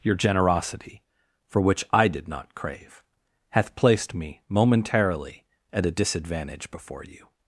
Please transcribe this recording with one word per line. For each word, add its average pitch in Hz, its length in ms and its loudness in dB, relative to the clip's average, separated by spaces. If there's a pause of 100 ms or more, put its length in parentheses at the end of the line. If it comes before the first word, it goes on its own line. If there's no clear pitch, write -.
Your 104 120 2
generosity 92 880 0 (440)
for - 140 0
which 95 320 2
I 110 140 6
did 80 200 -4
not 78 280 -12
crave - 480 -12 (460)
hath - 240 0
placed - 400 2
me 80 340 -10
momentarily 104 960 0 (280)
at 95 140 0
a 82 40 2
disadvantage 82 840 -4
before - 340 -16
you. - 240 -20 (200)